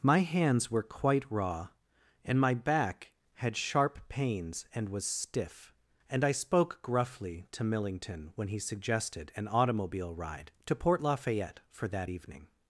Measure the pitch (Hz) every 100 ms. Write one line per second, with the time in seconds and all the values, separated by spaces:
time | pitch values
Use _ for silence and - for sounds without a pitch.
0 | 135 170 170 175 160 120 - 113 - -
1 | 135 139 135 107 95 82 90 _ _ _
2 | _ _ - 131 131 123 147 156 107 -
3 | - _ _ - 123 107 - 143 139 -
4 | - - 131 101 82 - - 117 104 101
5 | - - - 123 85 - - _ _ _
6 | _ 135 143 139 - 180 175 - - 123
7 | 123 - 95 85 92 - 110 110 104 92
8 | - 82 78 - 101 107 - 104 98 113
9 | - - 78 - 104 113 127 110 92 95
10 | 87 82 80 73 76 _ - - 170 175
11 | 151 139 - 107 90 - _ - 107 98
12 | 92 90 - 67 80 _